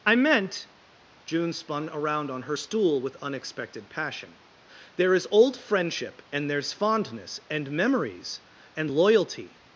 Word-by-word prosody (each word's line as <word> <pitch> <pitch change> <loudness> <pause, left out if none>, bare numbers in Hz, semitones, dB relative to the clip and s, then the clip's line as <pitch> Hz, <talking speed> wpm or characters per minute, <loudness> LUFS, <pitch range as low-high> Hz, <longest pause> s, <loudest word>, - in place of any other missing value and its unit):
"I 210 +2 +8
meant," 250 -7 +3 0.6
June 165 +1 -1
spun 155 0 -6
around 150 -2 -2
on 130 0 -7
her 150 +3 -4
stool 150 - +1
with 135 - -6
unexpected 135 -2 -8
passion, - - -7 0.6
"there 185 +1 +4
is 185 - +2
old 235 +5 +7
friendship, 180 -8 -2
and 145 0 -2
there's 145 0 -1
fondness, 210 - -2
and 150 -2 -4
memories, 210 - -1 0.3
and 155 -1 -2
loyalty!" 175 +10 +3
160 Hz, 135 wpm, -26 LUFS, 145-205 Hz, 0.6 s, I